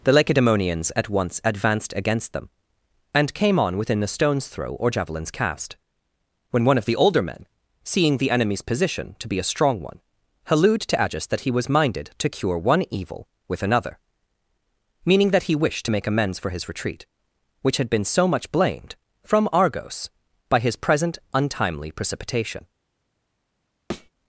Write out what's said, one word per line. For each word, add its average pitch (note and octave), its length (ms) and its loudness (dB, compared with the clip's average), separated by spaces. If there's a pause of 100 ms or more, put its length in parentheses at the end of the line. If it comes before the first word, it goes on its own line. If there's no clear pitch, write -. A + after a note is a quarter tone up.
The C3+ 80 4
Lacedaemonians A2+ 840 4
at A2+ 140 -2
once F#2+ 360 -2
advanced G#2+ 500 0
against G#2+ 380 -4
them, A#1 160 -10 (640)
and D3 220 0
came G3+ 240 2
on F#2 180 0
within G#2+ 240 0
a G#2 60 0
stone's C#3+ 400 0
throw C2 260 -8
or A#2+ 160 -2
javelin's E2 400 -4
cast, - 460 -6 (760)
when A#2 160 2
one C3 140 4
of G2+ 60 -6
the A#2 100 2
older E3+ 260 4
men, - 240 -8 (380)
seeing D3 340 2
the C3 140 0
enemy's G#2+ 320 0
position F2+ 560 -4
to - 80 -12
be G#2+ 100 -2
a F2+ 60 -2
strong C3+ 360 0
one, C#2 200 -12 (460)
hallooed G3 360 4
to - 180 -2
Agis F#2 280 -2
that - 140 -2
he C3+ 100 -2
was A#2+ 180 -2
minded B2+ 480 0
to D3+ 120 -2
cure F#2 280 -2
one B2+ 320 2
evil - 380 -8 (200)
with - 140 -4
another; G2+ 380 -2 (1040)
meaning G3 240 4
that F3+ 140 2
he E3 120 0
wished - 300 -2
to A#2 60 0
make G#2 180 0
amends G#2 320 0
for - 80 -6
his F2 220 -6
retreat, - 360 -8 (540)
which C3+ 160 0
had B2+ 140 -2
been G#2+ 160 2
so F3+ 200 2
much C#3+ 260 -2
blamed, A#2 440 0 (300)
from G#3+ 260 2
Argos, - 560 0 (400)
by B2 120 4
his A#2 180 0
present D#3+ 400 0 (160)
untimely F2+ 580 -2
precipitation. - 720 -6 (1600)